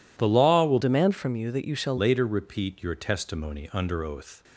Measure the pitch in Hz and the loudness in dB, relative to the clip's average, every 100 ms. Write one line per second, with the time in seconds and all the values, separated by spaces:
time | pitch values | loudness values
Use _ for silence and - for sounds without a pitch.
0 | _ - 110 113 147 170 160 127 131 135 | _ -2 4 6 6 4 4 2 2 2
1 | 190 190 131 117 113 131 - 143 139 127 | 2 0 -6 -4 -4 -6 -6 -6 -4 0
2 | 107 123 120 104 - - 95 92 90 80 | 2 2 2 -2 -2 -4 -4 -4 -8 -6
3 | - 98 - 82 76 73 73 98 90 85 | -4 -4 -4 -6 -6 -8 -8 -4 -2 -2
4 | 78 69 - - _ | -6 -10 -14 -20 _